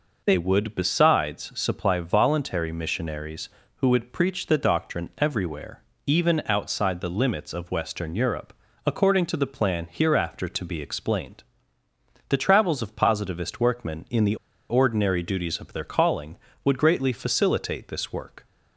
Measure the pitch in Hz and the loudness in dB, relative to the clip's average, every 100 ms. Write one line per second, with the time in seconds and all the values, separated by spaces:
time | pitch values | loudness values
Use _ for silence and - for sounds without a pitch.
0 | _ _ - 185 87 95 107 - 90 - | _ _ 0 2 4 2 2 -4 -4 4
1 | 156 113 76 76 - - - - 101 90 | 4 4 0 -6 -12 -6 -4 0 0 0
2 | 85 104 123 151 135 90 82 82 80 - | 2 2 4 2 -2 -4 -2 -4 -4 -4
3 | 82 76 78 78 - _ _ _ 131 123 | -6 -6 -8 -10 -14 _ _ _ 2 2
4 | - - 180 185 - 151 113 85 - 87 | 0 -2 -2 -2 0 2 2 0 -2 -8
5 | 85 - 151 131 87 73 - - _ _ | -8 -2 0 0 -2 -6 -10 -16 _ _
6 | - 160 165 160 - 104 - - 98 90 | 0 2 2 0 0 -2 -2 -2 0 0
7 | 90 92 131 82 - 85 82 87 - - | -4 0 0 -2 -6 -8 -4 -4 -4 -6
8 | 80 87 123 82 - - _ _ - - | -4 -2 -2 -2 -10 -20 _ _ -6 2
9 | 196 190 175 147 135 - 101 87 85 - | 2 4 0 0 -2 0 0 0 -4 -2
10 | 160 135 82 - 90 - 87 82 71 - | 2 2 0 -4 -6 -6 -6 -6 -6 -6
11 | - 101 67 - _ _ _ _ _ _ | -2 -4 -4 -18 _ _ _ _ _ _
12 | _ _ _ 135 - 196 196 139 107 - | _ _ _ 0 4 4 4 -2 -4 0
13 | 107 107 92 85 85 - 120 120 82 80 | 2 2 -2 -4 -6 0 0 0 -6 -8
14 | - 117 104 107 _ _ _ 123 131 110 | -4 2 2 0 _ _ _ 2 2 2
15 | 101 90 87 95 85 - 82 80 - - | 2 0 0 -2 -2 -6 -8 -8 -2 2
16 | 170 98 76 87 _ _ 143 131 156 170 | 2 0 -6 -14 _ _ -2 2 2 2
17 | 135 120 - - 196 117 - 73 - 78 | -2 -2 -4 0 0 0 -2 -8 -6 -10
18 | - 85 67 - _ _ _ | -6 -8 -8 -20 _ _ _